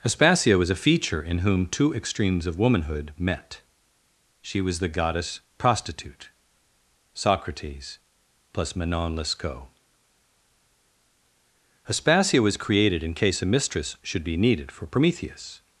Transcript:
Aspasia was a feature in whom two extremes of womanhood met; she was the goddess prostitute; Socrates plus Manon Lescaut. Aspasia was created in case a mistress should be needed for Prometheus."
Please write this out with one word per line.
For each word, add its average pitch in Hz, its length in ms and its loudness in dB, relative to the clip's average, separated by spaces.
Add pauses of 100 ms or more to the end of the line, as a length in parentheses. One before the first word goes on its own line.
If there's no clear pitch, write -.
Aspasia 147 540 6
was 90 140 2
a 92 40 2
feature 151 460 0
in 85 180 -2
whom 92 280 2
two 147 260 0
extremes 92 540 -2
of 82 100 -6
womanhood 76 640 0
met; 87 420 -4 (800)
she - 180 -6
was 92 200 -2
the 92 80 -2
goddess 82 540 -4 (180)
prostitute; - 720 -2 (840)
Socrates 76 880 -4 (520)
plus - 240 -6
Manon 85 400 -4
Lescaut. 69 520 -8 (2250)
Aspasia 160 540 4
was 104 160 4
created 101 460 2
in 82 100 -4
case 95 280 0
a 95 40 -2
mistress 92 560 -2
should - 220 -6
be 82 140 -4
needed 90 340 0
for - 160 -14
Prometheus." - 760 -4 (200)